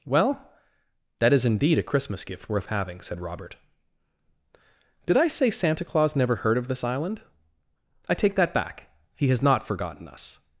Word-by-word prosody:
"Well, - - +1 0.7
that 115 +3 +5
is 130 -3 +4
indeed 140 +8 +3
a - - +2
Christmas 135 -10 -1
gift - - -12
worth 105 -3 -2
having," 95 -4 -4
said 90 - -6
Robert. 90 0 -10 1.5
"Did 175 - +4
I 320 +5 +5
say 285 -5 +3
Santa 170 -5 +1
Claus 155 -3 +1
never 125 -3 +2
heard 110 +1 +1
of 125 0 -3
this 130 -1 -2
island? 150 - -3 0.9
I - - +4
take 205 -1 +2
that 180 -4 +2
back; - - -4 0.3
he 140 - +1
has 130 -2 +2
not 140 -1 +3
forgotten - - -6
us." - - -9
130 Hz, 170 wpm, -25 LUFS, 110-165 Hz, 1.5 s, that